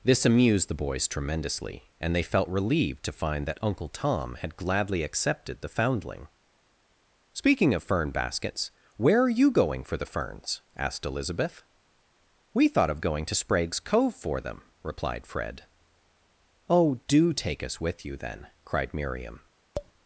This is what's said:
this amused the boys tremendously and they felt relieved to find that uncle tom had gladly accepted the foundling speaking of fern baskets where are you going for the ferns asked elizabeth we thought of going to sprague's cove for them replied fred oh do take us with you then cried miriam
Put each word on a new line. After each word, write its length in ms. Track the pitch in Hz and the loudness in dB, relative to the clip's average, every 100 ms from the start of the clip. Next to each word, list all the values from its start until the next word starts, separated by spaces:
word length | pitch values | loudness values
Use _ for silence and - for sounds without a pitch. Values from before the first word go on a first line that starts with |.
this 220 | 123 131 | 4 4
amused 420 | 127 117 123 101 - | 6 6 6 4 0
the 80 | |
boys 320 | 76 71 67 - | -4 -4 -2 -4
tremendously 840 | - 71 80 73 - 52 50 _ _ | -4 -2 -2 -4 -6 -8 -12 _ _
and 160 | 82 | 0
they 80 | 87 | 0
felt 260 | 85 101 90 | 2 0 0
relieved 540 | 95 101 160 90 62 | 0 0 0 0 -4
to 80 | - | -10
find 340 | - 80 73 | -4 -2 -2
that 140 | 73 - | -4 -2
uncle 280 | 107 92 82 | -4 -4 -8
tom 460 | - 147 101 62 | -4 -2 -2 -4
had 220 | 60 87 - | -8 -10 -6
gladly 460 | 87 95 98 92 | -2 0 0 -2
accepted 580 | 71 - 143 147 - - | -2 -2 -2 -4 -8 -10
the 80 | - | -6
foundling 580 | - 117 123 - 50 - _ _ _ _ _ _ _ _ _ _ | -2 0 0 -4 -12 -16 _ _ _ _ _ _ _ _ _ _
speaking 420 | - 269 269 165 | 0 2 4 4
of 80 | 87 | 4
fern 260 | - 92 76 | 2 0 0
baskets 640 | 67 62 - - - - _ _ - | -2 -4 -4 -6 -6 -10 _ _ 0
where 240 | 120 220 | 4 4
are 80 | 254 | 4
you 220 | 226 277 | 4 4
going 320 | 233 85 65 | 4 2 0
for 140 | - 76 | -4 -6
the 80 | - | -4
ferns 560 | - 57 50 - - _ | -6 -6 -10 -10 -10 _
asked 300 | - 69 - | -6 -6 -4
elizabeth 560 | 73 69 71 85 160 - _ _ _ _ _ _ _ _ _ | -6 -4 -4 -4 -4 -8 _ _ _ _ _ _ _ _ _
we 160 | 226 294 | 2 4
thought 220 | 202 80 | 4 0
of 100 | 76 | 0
going 280 | 82 76 80 | -2 -2 -2
to 80 | |
sprague's 440 | - - 95 85 - | -4 2 2 2 -4
cove 360 | - 220 262 | 0 2 2
for 260 | - 85 67 | -2 -6 -4
them 220 | 62 50 _ _ | -6 -12 _ _
replied 460 | 78 - 69 58 - | -10 -6 -4 -6 -6
fred 380 | - 55 - - _ _ _ _ _ _ _ _ _ - | -6 -6 -10 -20 _ _ _ _ _ _ _ _ _ 2
oh 340 | 175 160 123 - | 4 4 2 4
do 240 | 143 170 | 4 4
take 300 | 151 85 71 | 2 -4 -6
us 180 | 64 - | -8 -4
with 240 | 82 - | -4 -4
you 140 | 71 69 | -10 -8
then 300 | 58 - - _ | -10 -10 -16 _
cried 300 | - 76 65 | -4 -2 -2
miriam 460 | 78 71 64 60 57 _ _ _ - - _ | -4 -4 -6 -10 -16 _ _ _ -10 -10 _